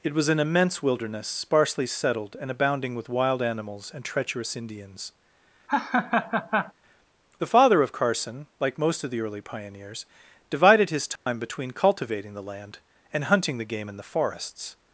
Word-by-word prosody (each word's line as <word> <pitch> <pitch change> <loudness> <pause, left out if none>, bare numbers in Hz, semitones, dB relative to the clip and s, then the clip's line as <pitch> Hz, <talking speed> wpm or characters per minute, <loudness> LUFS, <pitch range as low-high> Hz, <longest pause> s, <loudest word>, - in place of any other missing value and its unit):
It 155 -2 -3
was 155 -1 +2
an 160 -1 +3
immense 175 +4 +2
wilderness, 115 -6 -3
sparsely 155 -3 +1
settled 110 -4 -2
and 140 - -8
abounding 135 -1 -1
with 115 - -8
wild 130 +1 0
animals 105 -3 -6
and 145 -5 -12
treacherous 125 -4 -4
Indians. 105 -5 -11 2.3
The - - -3
father - - +8
of - - 0
Carson, 115 +4 -2
like 135 -2 -1
most 155 0 -1
of 140 - -7
the 120 -2 -4
early 105 -2 -7
pioneers, 100 0 -12 0.4
divided 200 +1 +8
his 150 -3 -2
time 120 -2 -5
between 125 +2 -7
cultivating 115 - 0
the 100 0 -11
land 100 +1 -13 0.3
and 150 -2 -2
hunting 175 -9 +2
the 115 - -5
game 110 -2 -7
in 100 - -12
the 100 - -13
forests. - - -4
120 Hz, 155 wpm, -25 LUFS, 110-145 Hz, 2.3 s, father